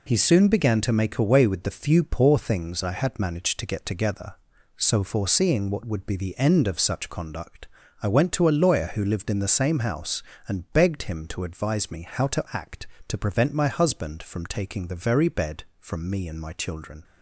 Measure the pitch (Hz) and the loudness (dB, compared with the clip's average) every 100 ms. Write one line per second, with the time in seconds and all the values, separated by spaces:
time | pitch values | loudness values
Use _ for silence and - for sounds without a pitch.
0 | - 117 - 175 202 202 135 110 107 113 | 0 0 6 6 6 4 4 2 2 2
1 | 110 - 104 135 113 92 101 - - 165 | 0 0 4 6 6 2 -4 -4 2 2
2 | 160 - 131 147 - 98 82 87 90 95 | 2 4 4 4 2 -4 -2 -6 -6 -2
3 | 131 - 92 85 - - 101 78 - 90 | -4 -2 -4 -2 -4 -6 -6 -8 -6 -2
4 | - 98 - - _ _ _ - - 110 | -2 -2 -12 -16 _ _ _ -4 0 2
5 | 95 110 98 - 190 117 98 98 120 104 | 2 -2 0 2 2 2 0 -4 -4 -6
6 | - 95 95 - 139 180 101 90 - 90 | -4 -4 -4 2 4 6 4 0 -2 -4
7 | - - 80 80 - - - - - _ | -6 -8 -8 -8 -10 -14 -20 -20 -20 _
8 | 104 113 175 - 170 147 180 127 80 107 | 2 2 2 2 2 4 4 2 0 -2
9 | 101 107 - 101 98 - 135 160 110 76 | 0 0 -2 -2 0 0 0 0 -2 -4
10 | - - - - - 95 - 151 180 151 | -6 -8 -10 -18 -6 -6 0 2 2 2
11 | - 82 80 - 87 87 104 110 - 82 | -6 -6 -6 -8 -8 -4 -4 -2 -4 -10
12 | 87 - 139 156 - 95 - - - - | -10 -2 -2 -2 -4 -8 -10 -14 -16 -16
13 | - - 104 110 143 147 147 - 170 - | -8 -2 0 2 0 2 0 2 0 0
14 | 78 78 - 87 85 - 95 104 87 87 | -8 -8 -10 -8 -6 -6 -6 -6 -6 -4
15 | 117 127 165 - 78 78 - _ - 82 | 0 2 2 0 -4 -6 -14 _ -8 -6
16 | 87 98 87 80 80 - - 80 76 76 | -4 -4 -4 -8 -10 -8 -6 -6 -10 -16
17 | - _ | -20 _